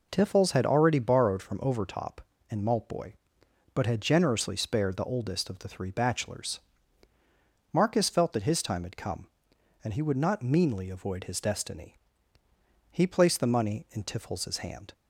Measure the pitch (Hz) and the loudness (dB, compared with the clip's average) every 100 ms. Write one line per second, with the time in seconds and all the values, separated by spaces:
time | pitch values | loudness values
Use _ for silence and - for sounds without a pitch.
0 | _ - 202 196 185 131 113 143 160 151 | _ 0 4 4 4 4 4 6 6 4
1 | 117 127 117 95 - 101 135 120 98 - | 4 4 4 2 -4 -4 -2 -2 -4 -6
2 | - - - _ _ 107 104 117 - 113 | -8 -12 -20 _ _ -4 0 0 -2 -10
3 | - - _ _ _ _ _ - 120 113 | -10 -16 _ _ _ _ _ -2 0 -2
4 | - 151 170 110 - 98 - 113 98 92 | 2 4 4 0 -2 -6 -2 0 0 -2
5 | - 127 110 87 - 95 - - 95 110 | -4 -4 -4 -6 -8 -10 -12 -10 -8 0
6 | 123 113 - - - - _ _ _ _ | 0 0 -6 -10 -10 -10 _ _ _ _
7 | _ _ _ _ _ _ _ 156 220 226 | _ _ _ _ _ _ _ 2 2 2
8 | 185 - 170 113 101 160 - 90 87 - | 2 2 2 0 0 0 -2 -4 -6 -8
9 | 104 85 92 _ _ _ _ _ 110 101 | -8 -8 -10 _ _ _ _ _ -6 -4
10 | 156 135 165 208 123 156 170 98 92 90 | -2 0 0 0 2 4 4 0 -6 -6
11 | 101 92 - 90 107 101 - 78 - _ | -6 -6 -6 -2 -2 -2 -6 -10 -14 _
12 | _ _ _ _ _ _ _ _ _ - | _ _ _ _ _ _ _ _ _ -2
13 | 180 - 175 - 123 120 107 107 - 110 | 0 4 4 4 2 2 0 -4 -8 -10
14 | 95 110 - - - - 90 - 98 _ | -8 -8 -8 -8 -6 -8 -10 -12 -16 _